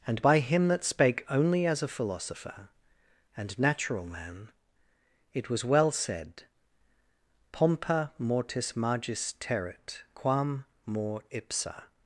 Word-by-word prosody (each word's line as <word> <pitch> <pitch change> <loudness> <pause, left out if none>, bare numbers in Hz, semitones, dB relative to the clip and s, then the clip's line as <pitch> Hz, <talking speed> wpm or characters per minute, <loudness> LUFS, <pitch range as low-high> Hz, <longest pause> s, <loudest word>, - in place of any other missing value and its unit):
And 115 -3 -3
by 150 +3 +8
him 175 +6 +3
that 175 -1 +2
spake 125 -4 +3
only 170 +6 +3
as 155 -3 +1
a 150 - -1
philosopher, 95 -8 -7 0.7
and 100 -1 -8
natural 135 -8 +1
man, 85 +5 -12 0.8
it 125 - -5
was 120 0 -1
well 150 +4 +5
said, 80 - -4 1.1
Pompa 160 -1 +2
mortis 125 0 -2
magis 115 -1 -2
terret, 95 -8 -5
quam 135 +1 0 0.2
mor 105 -1 -4
ipsa. - - -4
125 Hz, 115 wpm, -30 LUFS, 110-150 Hz, 1.1 s, by